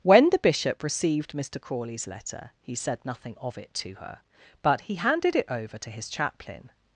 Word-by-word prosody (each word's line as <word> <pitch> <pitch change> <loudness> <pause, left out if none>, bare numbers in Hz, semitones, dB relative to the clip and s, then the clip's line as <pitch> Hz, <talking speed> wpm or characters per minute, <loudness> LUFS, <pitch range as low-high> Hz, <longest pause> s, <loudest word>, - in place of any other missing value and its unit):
When 220 - +11
the 380 - +5
bishop 160 - +3
received 150 0 0
Mister 140 -2 -5
Crawley's 115 -3 -6
letter 95 +1 -10
he 125 - -11
said 120 +1 -4
nothing 120 -2 -8
of 125 -1 -7
it - - -14
to 95 - -4
her; - - -13 0.4
but - - +4
he 210 - -6
handed 335 - +3
it - - +4
over 110 -4 -6
to 115 +1 -10
his 110 0 -8
chaplain. - - -5
125 Hz, 190 wpm, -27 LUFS, 115-175 Hz, 0.4 s, When